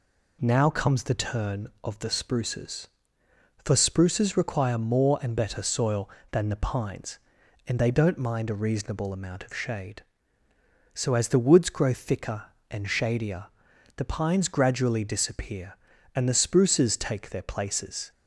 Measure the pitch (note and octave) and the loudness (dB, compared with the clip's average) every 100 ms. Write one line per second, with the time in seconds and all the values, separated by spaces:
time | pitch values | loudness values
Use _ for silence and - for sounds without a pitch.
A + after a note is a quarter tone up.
0 | _ _ _ _ A#2+ B2 D3+ - - C3 | _ _ _ _ 2 4 4 2 2 0
1 | - B2 - A#2 G#2 G2+ G#2+ _ - G2+ | 0 -4 -2 -4 -4 -4 -8 _ -10 -8
2 | A2 - - B2 A2+ - - - - _ | -6 -6 -2 -2 -2 -8 -10 -14 -14 _
3 | _ _ _ _ _ _ - C3+ - - | _ _ _ _ _ _ 0 2 4 4
4 | F3 - G3+ F#3 E3+ - B2+ A#2 A2+ B2 | 4 4 0 0 0 0 0 0 0 2
5 | C3+ C#3+ B2 A2+ G#2+ - - - A2+ G2+ | 4 2 0 -2 -2 -4 -4 0 0 0
6 | G2 - _ A#2 G#2 G#2 - C3+ G#2 F#2+ | -4 -14 _ -2 -2 -2 -2 -2 -4 -10
7 | - - _ _ _ _ - B2 A#2+ B2+ | -14 -16 _ _ _ _ -6 0 2 4
8 | E3 F3 B2 A2+ A2 G2+ A2 A2 G#2 G2+ | 2 2 -4 -4 -4 -2 0 -2 -4 -6
9 | G2+ F#2+ F#2+ F#2 - - - G#2+ F#2+ G#2 | -6 -6 -10 -12 -12 -10 -6 -8 -10 -16
10 | _ _ _ _ _ _ _ _ _ - | _ _ _ _ _ _ _ _ _ -6
11 | - A#2+ A#2 C3 A#2+ F3+ - - C3+ A#2+ | 0 0 4 2 8 8 8 0 0 0
12 | - C3 - G#2+ - _ _ G#2+ G2 - | -2 -4 -2 -10 -12 _ _ -8 -4 -2
13 | A#2+ A#2 G#2+ F2+ - _ _ _ - - | -2 -2 -4 -8 -12 _ _ _ -20 -8
14 | C3+ - D#3+ F#3+ F3 - C3 B2 B2 A2+ | -4 0 2 2 0 2 2 4 0 0
15 | G#2 G#2 - - - G2+ F2+ - _ _ | -2 -4 -4 -6 -8 -10 -12 -18 _ _
16 | - - B2+ B2 - F3+ G3 - B2 - | -6 -2 0 2 4 4 6 4 2 0
17 | - G#2 - F#2 - - G2+ - G2 - | -4 -6 -8 -10 -8 -6 -4 -6 -8 -12
18 | - _ | -12 _